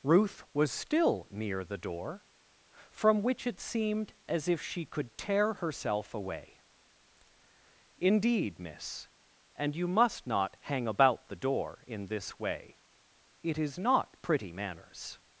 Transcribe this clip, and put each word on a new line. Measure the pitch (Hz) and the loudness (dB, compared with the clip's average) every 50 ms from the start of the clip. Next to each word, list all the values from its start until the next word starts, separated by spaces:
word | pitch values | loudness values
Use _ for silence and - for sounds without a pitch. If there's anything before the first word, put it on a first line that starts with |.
| - | 6
Ruth | 135 160 190 214 196 - - - - _ | 8 6 6 6 4 -2 -12 -20 -4 _
was | 147 151 143 | 2 2 2
still | - - - - 294 330 349 240 120 92 82 - | 0 -6 -4 0 2 4 4 4 2 0 -4 -8
near | 98 104 110 101 95 95 92 | -6 -4 -2 -2 -2 -2 -2
the | 82 101 | -4 -6
door, | 92 - 95 87 85 92 123 180 202 _ _ _ _ _ _ _ _ _ _ - - - - | -4 -4 -4 -4 -4 -6 -6 -8 -10 _ _ _ _ _ _ _ _ _ _ -20 -20 -20 -20
from | - - - 214 214 214 | -6 4 4 4 6 6
which | 196 247 254 - - | 2 0 -2 0 -2
it | 254 190 - | -6 -4 -4
seemed | - - - 226 220 214 214 214 214 - - _ _ | -10 -4 -2 -2 0 0 0 -2 -4 -6 -10 _ _
as | - 170 165 143 | -2 -2 0 2
if | 180 175 156 | 0 0 0
she | - - - 175 160 | -2 -6 -6 -6 -8
could | - - 156 139 117 _ | -4 -4 -4 -4 -4 _
tear | - - - 196 202 208 220 226 | -10 -4 0 2 2 2 2 0
herself | - 170 160 147 - - 123 104 107 104 - - | -2 -4 -4 -4 -4 -2 0 0 0 -2 -4 -8
away. | 107 98 95 85 78 71 - - - _ _ _ _ _ _ _ _ _ _ _ _ - _ _ _ _ _ _ _ _ _ _ _ _ _ _ | -6 -4 -4 -6 -6 -8 -16 -20 -20 _ _ _ _ _ _ _ _ _ _ _ _ -20 _ _ _ _ _ _ _ _ _ _ _ _ _ _
"Indeed, | - 170 185 214 214 180 240 240 214 143 101 85 | 0 2 4 4 4 4 2 2 2 0 -2 -4
miss, | - 87 82 76 - - - - - - - _ _ _ _ _ _ _ _ _ | -6 -10 -10 -10 -10 -12 -10 -10 -12 -14 -18 _ _ _ _ _ _ _ _ _
and | - 147 147 143 | -4 -4 -4 -2
you | 165 175 | -2 -4
must | 175 180 208 240 226 - - - | 0 4 4 4 4 2 -6 -4
not | 123 117 98 95 - - - | 0 2 2 2 0 -2 -10
hang | - - 147 131 120 | -4 -2 -2 0 0
about | 117 104 - 135 131 113 - - | 0 6 6 6 6 6 2 -6
the | - 101 | -12 -8
door | 87 - 135 139 107 82 76 82 - - | -4 -2 0 0 0 -2 -4 -8 -14 -12
in | - 117 101 101 | -8 -6 -6 -4
this | 92 110 104 - - - - | -4 -4 -6 -6 -8 -10 -4
way; | 110 98 85 73 - - - _ _ _ _ _ _ _ _ _ _ _ _ _ - | -4 -4 -4 -4 -8 -16 -20 _ _ _ _ _ _ _ _ _ _ _ _ _ -4
it | 165 151 156 | -4 -2 0
is | 156 147 139 | -2 -2 -4
not | 175 190 233 262 185 - - - _ | -2 2 2 2 2 2 -2 -12 _
pretty | - - 160 135 113 90 | 0 0 0 0 0 -6
manners. | 82 95 101 95 85 85 - - - - - - - - _ _ _ _ | -6 -6 -6 -6 -6 -10 -14 -18 -16 -14 -14 -14 -14 -16 _ _ _ _